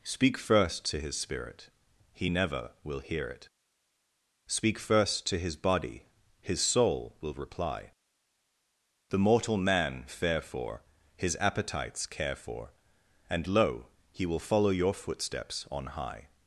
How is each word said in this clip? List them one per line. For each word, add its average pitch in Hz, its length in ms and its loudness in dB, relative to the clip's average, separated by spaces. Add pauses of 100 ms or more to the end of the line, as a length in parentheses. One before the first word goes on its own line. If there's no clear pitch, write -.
Speak - 340 2
first 101 480 4
to - 140 -2
his 71 180 -6
spirit, - 520 -8 (420)
he 90 180 -2
never 80 440 0 (120)
will 69 160 -4
hear 73 280 -4
it; 62 200 -14 (1000)
Speak 110 300 0
first - 500 4
to 95 100 0
his 82 180 -2
body, 76 500 0 (340)
his 87 220 -2
soul 73 580 2
will 76 140 -6
reply; 67 580 -6 (1160)
The 98 80 0
mortal 110 400 4
man 85 480 0
fare 82 340 -2
for, 58 420 -8 (340)
his 90 240 -2
appetites 92 680 -4
care 69 300 -4
for, 57 340 -10 (580)
And 85 200 -2
lo! 85 400 2 (240)
he 98 120 -4
will 82 160 0
follow 104 300 4
your 92 240 2
footsteps - 760 -8
on 69 160 -8
high. 58 420 -10 (180)